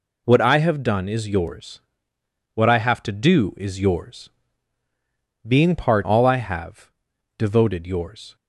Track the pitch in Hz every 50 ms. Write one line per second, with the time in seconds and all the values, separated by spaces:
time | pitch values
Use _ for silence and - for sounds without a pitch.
0 | _ _ _ _ _ 120 120 120 110 123 143 151 156 175 156 143 123 120 104 98
1 | 92 98 107 113 107 104 101 98 85 71 - - - - - - _ _ _ _
2 | _ _ _ _ _ _ _ _ _ _ _ 110 110 113 120 117 107 123 120 -
3 | - - 101 101 110 160 185 156 104 87 - - 98 101 92 95 98 98 87 80
4 | - - - - - - _ _ _ _ _ _ _ _ _ _ _ _ _ _
5 | _ _ _ _ _ _ _ _ _ 113 127 139 160 180 170 - - - 113 104
6 | 92 90 107 117 123 127 131 127 113 95 92 82 82 90 - - - _ _ _
7 | _ _ _ _ _ _ _ - 113 101 101 117 113 107 95 85 82 90 92 87
8 | 85 78 - - - - _ _ _